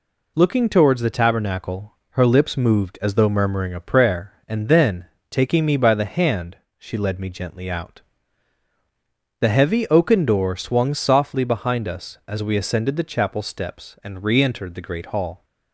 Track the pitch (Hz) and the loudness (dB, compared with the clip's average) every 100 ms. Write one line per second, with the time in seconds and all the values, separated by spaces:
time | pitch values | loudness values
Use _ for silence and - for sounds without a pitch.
0 | _ _ _ 151 175 247 233 196 147 131 | _ _ _ 0 2 2 2 4 4 4
1 | 117 - 117 113 104 92 - 92 107 _ | -2 2 2 2 -2 -4 -6 -8 -10 _
2 | _ - 123 127 147 135 120 107 95 - | _ 2 4 4 2 0 2 2 0 -4
3 | 104 101 107 101 101 98 92 90 - 131 | -2 2 2 2 0 -2 -4 -8 -2 2
4 | 117 90 98 _ _ 110 110 165 131 87 | 2 0 -8 _ _ -6 2 4 4 -2
5 | 90 _ _ 131 131 160 156 143 120 107 | -12 _ _ -2 0 0 0 2 2 2
6 | 104 - 175 101 85 - _ _ - 107 | -2 -2 0 -2 -6 -14 _ _ -8 -2
7 | 98 92 92 90 90 - 90 87 85 - | -2 -2 -8 -8 -10 -8 -6 -6 -8 -18
8 | _ _ _ _ _ _ _ _ _ _ | _ _ _ _ _ _ _ _ _ _
9 | _ _ _ _ 117 113 147 233 233 160 | _ _ _ _ 0 2 2 0 2 2
10 | 170 214 139 101 95 90 - 120 127 147 | 4 2 4 2 0 -4 -2 0 0 -2
11 | - 135 147 135 123 113 123 123 98 85 | 2 2 2 -4 -2 -2 -2 -4 -4 -8
12 | - - - 104 104 104 98 113 113 151 | -12 -20 -10 -6 -2 -2 0 -2 0 -4
13 | 160 - 101 107 - - 87 - - - | -4 -2 -2 -2 -8 -8 -10 -10 -20 -16
14 | 101 95 104 123 135 117 92 87 - 85 | -14 -6 0 2 2 -2 -10 -10 -8 -10
15 | - 104 87 85 _ _ _ | -6 -6 -6 -10 _ _ _